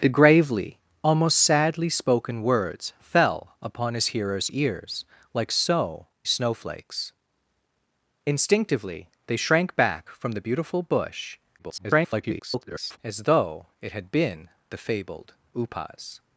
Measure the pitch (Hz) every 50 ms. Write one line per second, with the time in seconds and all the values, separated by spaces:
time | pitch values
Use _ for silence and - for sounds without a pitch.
0 | - 139 123 143 147 151 156 165 160 143 120 101 90 - - _ _ _ _ _
1 | - 156 156 160 165 165 - - - - 156 147 151 165 160 160 165 170 - -
2 | - 135 123 120 - - 120 113 107 120 127 113 95 82 80 - - - _ _
3 | - - - 175 160 110 82 - - - _ _ - - _ - 120 120 117 117
4 | - - - 113 101 98 98 98 95 - - 135 147 131 92 - - - - -
5 | - _ - _ - _ - 120 113 - - - - - 175 165 120 85 78 -
6 | 92 _ _ _ _ - - - 123 117 117 - - - 78 82 - _ - -
7 | - - _ _ _ _ _ _ _ _ _ _ _ _ _ _ _ _ _ _
8 | _ _ _ _ _ 143 147 139 - - 202 214 220 - 151 113 - 95 85 85
9 | 92 _ _ _ _ - 117 113 - - 160 165 180 175 _ - 123 107 82 78
10 | - - - _ - 120 113 104 - 110 120 156 160 - - 180 175 _ 156 117
11 | 82 - - - - - - _ _ _ _ _ - 82 - - 87 101 147 156
12 | 165 - - 107 - 113 92 - - - - 120 _ - - - - - - _
13 | - 117 101 107 104 151 156 156 104 82 78 85 87 _ _ _ - 110 - 107
14 | 92 90 - 151 170 120 90 78 92 90 _ _ _ _ - - - - 113 104
15 | 92 - 85 76 - - _ _ _ _ _ 120 120 - - 90 78 - - -
16 | - - - - _ _ _